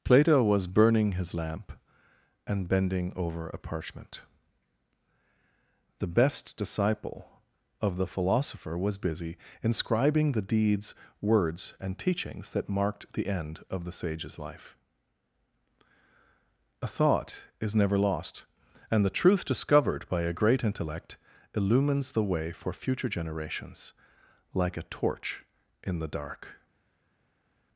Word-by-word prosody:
Plato 140 Hz, +1 st, +7 dB
was 100 Hz, -3 st, +3 dB
burning 110 Hz, +2 st, +5 dB
his 90 Hz, -1 st, -3 dB
lamp 80 Hz, -1 st, -5 dB, 0.8 s
and 100 Hz, -3 st, -2 dB
bending 95 Hz, -1 st, +1 dB
over 85 Hz, -2 st, -4 dB
a -, -, -9 dB
parchment; 80 Hz, 0 st, -9 dB, 1.7 s
the 85 Hz, -, -4 dB
best 130 Hz, +7 st, +3 dB
disciple 105 Hz, +1 st, -1 dB, 0.4 s
of 95 Hz, -3 st, -1 dB
the 95 Hz, -1 st, 0 dB
philosopher 95 Hz, -, 0 dB
was 100 Hz, +2 st, -2 dB
busy 85 Hz, 0 st, -3 dB, 0.2 s
inscribing 140 Hz, +7 st, +3 dB
the 115 Hz, -5 st, 0 dB
deeds, 105 Hz, 0 st, +1 dB, 0.3 s
words, 95 Hz, -5 st, +2 dB
and 95 Hz, 0 st, -6 dB
teachings 180 Hz, -1 st, -2 dB
that 100 Hz, -, -2 dB
marked 100 Hz, +1 st, -2 dB
the -, -, -2 dB
end 80 Hz, -6 st, -4 dB
of 95 Hz, -2 st, -5 dB
the 90 Hz, -, -6 dB
sage's 80 Hz, -3 st, -4 dB
life. -, -, -12 dB, 2.1 s
A -, -, -2 dB
thought -, -, +1 dB, 0.2 s
is 110 Hz, 0 st, -3 dB
never 100 Hz, -2 st, +4 dB
lost, 100 Hz, -1 st, -1 dB, 0.4 s
and 110 Hz, -2 st, +4 dB
the 95 Hz, -, 0 dB
truth 185 Hz, +1 st, +6 dB
discovered 145 Hz, 0 st, +3 dB
by 85 Hz, -2 st, 0 dB
a 85 Hz, 0 st, -1 dB
great 110 Hz, +9 st, +3 dB
intellect 85 Hz, -7 st, -4 dB, 0.4 s
illumines 130 Hz, +6 st, +2 dB
the 110 Hz, -, +2 dB
way 85 Hz, -5 st, -1 dB
for -, -, -6 dB
future 130 Hz, -1 st, -2 dB
generations 80 Hz, -4 st, -5 dB, 0.6 s
like 90 Hz, -1 st, 0 dB
a -, -, -5 dB
torch -, -, -4 dB, 0.4 s
in 90 Hz, -3 st, -3 dB
the 80 Hz, -1 st, -4 dB
dark. 70 Hz, -1 st, -9 dB
100 Hz, 125 wpm, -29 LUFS, 85-110 Hz, 2.1 s, Plato